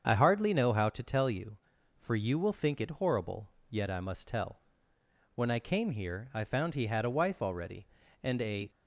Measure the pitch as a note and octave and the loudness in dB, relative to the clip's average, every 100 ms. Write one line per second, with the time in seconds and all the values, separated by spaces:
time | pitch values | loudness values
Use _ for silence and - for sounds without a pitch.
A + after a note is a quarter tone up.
0 | - G#2+ D3+ G3+ G#3+ E3+ B2 G#2+ G#2+ - | 4 6 6 6 4 4 4 4 2 0
1 | - C3+ C3+ F#2+ G#2+ G#2 _ _ _ _ | -2 0 0 -2 -8 -14 _ _ _ _
2 | - A2+ G#2+ D3+ G3+ G3+ D3+ C#3+ A2 D3+ | -2 0 2 2 0 0 -2 0 -6 0
3 | F#3 A#2 F2 F#2 G2+ _ _ G#2+ G2 F#2 | 2 2 0 -8 -10 _ _ -4 -2 -4
4 | F#2+ F#2 - A2+ F#2+ - _ _ _ _ | -4 -8 -6 -4 -4 -10 _ _ _ _
5 | _ _ _ - A#2+ A#2 - F#3+ A3+ G#2+ | _ _ _ -2 0 0 0 -2 0 -4
6 | F2+ F2+ B2+ A2 G#2+ B2+ E3 C3+ A2 A2 | -4 -6 -6 -8 -2 -2 -2 -2 -2 0
7 | A#2+ C3+ F#3 F#3+ G2 F2 E2+ F#2+ - - | 0 0 -2 0 -4 -4 -8 -12 -16 -20
8 | - _ C3 B2 A2 G2+ G2+ _ | -20 _ -4 -2 -2 -4 -6 _